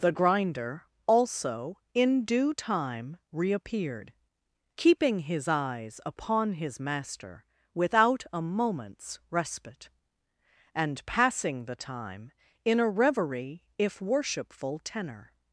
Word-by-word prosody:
The 175 -1 +5
Grinder 175 -6 +1 0.2
also, 195 - +2 0.2
in 250 +1 +4
due 250 +7 +2
time 145 - -4 0.2
reappeared, 175 - -3 0.6
keeping 305 - +5
his 160 -2 -4
eyes 130 -8 -2
upon 220 -2 -1
his 155 -8 -7
master 135 - -6 0.3
without 220 +8 +5
a 170 -1 -4
moment's 170 - -3
respite, 170 -4 -5 0.9
and 155 -4 -1
passing 180 - +2
the 125 - -8
time 120 -2 -11 0.3
in 230 0 +4
a 230 -1 +4
reverie 175 - 0
if 205 -2 -1
worshipful 190 - -2
tenor. 150 - -9
170 Hz, 105 wpm, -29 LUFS, 135-220 Hz, 0.9 s, The